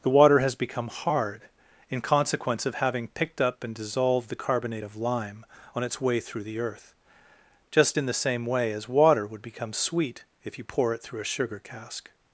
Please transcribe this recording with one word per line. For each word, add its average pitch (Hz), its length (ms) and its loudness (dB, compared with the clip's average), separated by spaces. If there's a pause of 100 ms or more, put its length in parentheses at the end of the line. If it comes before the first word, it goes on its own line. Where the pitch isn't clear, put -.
The 131 60 2
water 143 300 10
has 131 160 0
become 120 320 -6
"hard" 110 600 -4 (420)
in 131 120 -4
consequence 143 640 0
of 127 100 -2
having 123 320 -2
picked - 320 -6
up 127 240 0
and 113 120 -8
dissolved 120 540 0
the 117 60 -6
carbonate 117 500 -2
of 104 140 -12
lime 113 480 -4 (300)
on 123 80 -2
its - 180 -6
way 123 200 2
through - 220 -10
the 110 160 -8
earth, 117 360 -8 (760)
just - 280 4
in 139 100 0
the 120 60 -2
same 120 320 -2
way 120 280 0
as 107 160 -8
water 135 380 6
would 107 160 -12
become 110 300 -10
sweet 160 520 -4 (180)
if - 160 -12
you 120 60 -12
pour 120 280 0
it 117 80 -6
through 113 200 -10
a 104 40 -6
sugar 107 340 -4
cask. - 520 -16 (220)